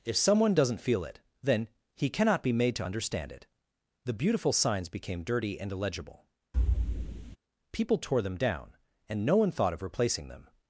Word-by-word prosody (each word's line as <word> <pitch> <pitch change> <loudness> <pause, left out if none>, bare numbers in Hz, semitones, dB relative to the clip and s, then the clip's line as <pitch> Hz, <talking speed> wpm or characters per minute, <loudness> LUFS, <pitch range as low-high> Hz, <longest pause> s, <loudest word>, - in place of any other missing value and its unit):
If 115 - -1
someone 210 +1 +6
doesn't 130 -7 +3
feel - - +1
it, - - -12 0.2
then 110 +1 +2 0.3
he 140 - 0
cannot 215 0 +3
be 125 - +1
made 120 0 +2
to - - -4
understand 105 +4 -4
it. - - -19 0.6
The 125 - -2
beautiful 200 - +1
signs 95 -5 +3
became 85 -3 -7
dirty 110 -3 -2
and 100 0 -7
illegible. 95 -3 -6 1.4
People 225 -1 +1
tore 125 -3 0
them 95 -2 -5
down, - - -2 0.3
and 105 -1 -3
no 180 - +5
one 210 -6 +4
thought - - +1
of - - -9
replacing 95 - -1
them. 60 - -18
115 Hz, 175 wpm, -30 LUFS, 100-165 Hz, 1.4 s, someone